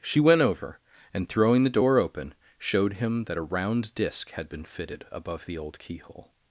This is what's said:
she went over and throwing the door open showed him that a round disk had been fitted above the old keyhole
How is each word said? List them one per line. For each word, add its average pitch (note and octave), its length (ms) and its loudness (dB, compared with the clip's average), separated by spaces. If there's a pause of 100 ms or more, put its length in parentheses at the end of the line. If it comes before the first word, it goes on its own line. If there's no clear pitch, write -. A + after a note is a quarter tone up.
she - 180 0
went D#3+ 220 6
over - 380 -2 (340)
and F#2 160 -4
throwing A2+ 320 4
the C3 80 2
door C3 300 4
open D2+ 340 -4 (240)
showed G2+ 360 0
him A2+ 320 -4
that E2+ 120 -6
a E2 60 -4
round G2 500 -2
disk - 380 -2
had D#2+ 180 -10
been D#2 160 -10
fitted - 460 -12
above E2 340 -10
the E2+ 140 -8
old D2+ 180 -12
keyhole - 540 -16 (200)